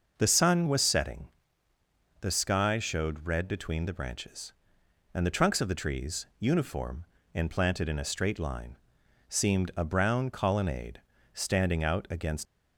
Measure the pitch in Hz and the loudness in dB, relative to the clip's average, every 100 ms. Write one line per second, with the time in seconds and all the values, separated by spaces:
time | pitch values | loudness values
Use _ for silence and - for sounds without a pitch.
0 | _ _ - - 170 175 165 135 - 78 | _ _ 4 6 6 4 2 2 2 2
1 | 65 58 67 _ _ _ _ _ _ _ | 0 -8 -16 _ _ _ _ _ _ _
2 | _ _ 98 - - 98 104 110 - 82 | _ _ -2 -2 2 2 4 0 -2 -2
3 | 78 76 82 82 92 101 - 80 87 90 | -2 -2 0 0 0 -6 -2 -2 -2 -4
4 | 65 60 - - - _ _ _ _ _ | -8 -8 -12 -14 -16 _ _ _ _ _
5 | _ 92 87 - 185 - 101 90 - 65 | _ 0 0 4 2 2 -2 -2 -2 -4
6 | 71 - - _ 110 170 - 71 62 67 | -4 -8 -10 _ 0 0 0 -6 -6 -8
7 | - _ _ - 82 - 90 90 78 76 | -12 _ _ -2 -2 2 2 2 0 -2
8 | 78 - 95 107 76 62 58 - _ _ | -4 -2 -2 -2 -4 -6 -10 -16 _ _
9 | _ _ _ - 101 95 92 - 82 92 | _ _ _ 0 2 4 2 -2 0 2
10 | 101 123 131 - 98 104 92 64 58 - | 2 0 -2 0 0 2 0 -2 -8 -14
11 | _ _ _ - - 95 92 82 78 90 | _ _ _ -10 -2 2 2 2 2 0
12 | - 85 82 78 - _ _ | -2 -4 -4 -4 -8 _ _